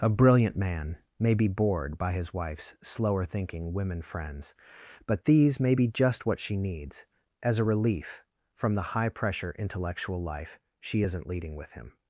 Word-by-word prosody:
A 115 - +5
brilliant 120 -1 +7
man 85 -4 -3 0.2
may 115 0 +4
be 110 0 +4
bored 95 -7 0
by 90 +1 -2
his 90 -2 -5
wife's 85 -4 -6
slower 100 -4 0
thinking 90 -3 -6
women 95 -2 -4
friends, 75 -4 -9 0.5
but - - -1
these 145 -2 +7
may 130 0 +4
be 125 -2 +4
just 125 0 +2
what 110 - 0
she 105 - -4
needs 85 -8 -5 0.4
as 120 -1 +2
a 110 - +3
relief 110 -1 0 0.3
from 110 -3 0
the 90 -5 -3
high 115 0 +1
pressure 95 -6 -3
intellectual 90 -3 -4
life 75 -2 -8 0.2
she 110 - -1
isn't 90 -5 -1
leading 85 -4 -7
with 75 - -13
him. - - -17
95 Hz, 175 wpm, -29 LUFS, 85-110 Hz, 0.5 s, brilliant